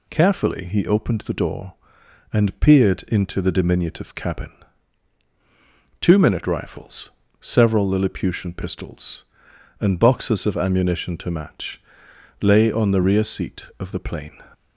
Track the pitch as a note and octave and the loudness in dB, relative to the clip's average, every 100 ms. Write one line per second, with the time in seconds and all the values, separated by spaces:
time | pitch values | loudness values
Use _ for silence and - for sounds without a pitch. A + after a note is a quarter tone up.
0 | _ - F3+ G3 G2 - F2 G#2 - G#2+ | _ 0 2 2 -2 -4 -4 -2 0 -2
1 | - A2 - G2 E2+ F#2+ F#2+ _ _ _ | 0 -4 -4 -4 -2 -4 -12 _ _ _
2 | _ _ _ G#2+ G2+ - D3+ D3 G#2+ F#2 | _ _ _ 0 0 2 6 6 6 0
3 | - G#2+ G2 - F#2 F#2 F2 F2+ E2+ - | -2 -2 0 0 0 2 2 0 -2 -6
4 | - - F2+ E2 - _ _ _ _ _ | -14 -8 -8 -6 -10 _ _ _ _ _
5 | _ _ _ _ _ _ _ _ _ _ | _ _ _ _ _ _ _ _ _ _
6 | - G3 D3 F2+ - D#2+ - - - - | 4 6 4 2 -2 -4 -6 -16 -14 -14
7 | - _ _ _ - - A#2 A2 G2 F#2+ | -14 _ _ _ -2 2 4 2 0 0
8 | F#2+ - F#2 F2 F2 E2+ F2 - F2 - | -2 -2 -4 -4 -8 -8 -8 -8 -12 -12
9 | - - _ _ _ _ _ _ G#2 F2+ | -14 -14 _ _ _ _ _ _ -2 4
10 | A#2 B2+ - G#2 G#2+ E2 F#2+ F#2 F2+ E2+ | 2 2 -2 -2 -2 -2 0 0 0 -2
11 | - E2+ F2+ E2 D2+ - - - _ _ | -6 -8 -6 -8 -10 -12 -14 -14 _ _
12 | - - - _ G2+ G#2 A2 A2 G#2 G2 | -20 -20 -20 _ 4 4 4 2 0 2
13 | F#2 G#2 G#2+ - E2+ - - _ F#2 F2+ | 2 2 0 -4 -8 -10 -20 _ -8 -8
14 | - D#2+ D2 - - _ _ | -6 -8 -10 -18 -20 _ _